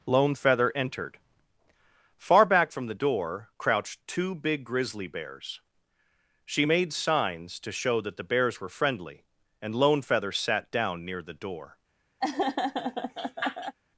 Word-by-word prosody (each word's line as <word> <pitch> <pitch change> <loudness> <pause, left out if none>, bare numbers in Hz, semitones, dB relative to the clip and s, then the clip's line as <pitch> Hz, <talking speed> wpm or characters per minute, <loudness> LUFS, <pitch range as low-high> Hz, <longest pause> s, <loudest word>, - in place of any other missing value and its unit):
Lone 135 +3 +5
Feather 130 -2 +4
entered. 130 -2 -4 1.0
Far - - +8
back 180 -6 +5
from 130 -4 -6
the 110 - -6
door 140 +5 -2
crouched - - 0
two 180 +2 -2
big 155 -4 -2
grizzly 120 -6 -3
bears. - - -9 0.8
She 145 - +2
made 165 +2 +3
signs 95 - 0
to 110 - -8
show 115 +3 0
that 105 -1 -8
the - - -7
bears 120 -2 +1
were 95 - -8
friendly, 90 - -3 0.4
and 110 +1 -6
Lone 145 +3 +5
Feather 100 -5 0
sat - - 0
down 85 -1 -2
near 90 -1 -6
the 85 0 -13
door. 75 - -11
125 Hz, 135 wpm, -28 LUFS, 105-145 Hz, 1.0 s, Far